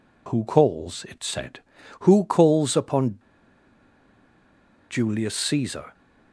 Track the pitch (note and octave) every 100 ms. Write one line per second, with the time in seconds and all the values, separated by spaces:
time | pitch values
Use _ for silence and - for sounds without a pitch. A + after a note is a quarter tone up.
0 | _ _ - A#2 A2+ D#3 C#3 D#2+ E2+ -
1 | - - - - C2 - _ _ - -
2 | - G#3 F3+ - D#3+ D#3 C#3+ D#3 - C#3
3 | C3 G2 _ _ _ _ _ _ _ _
4 | _ _ _ _ _ _ _ _ _ -
5 | A2+ G#2+ G#2+ - - D3+ A#2+ D2+ - _
6 | _ _ _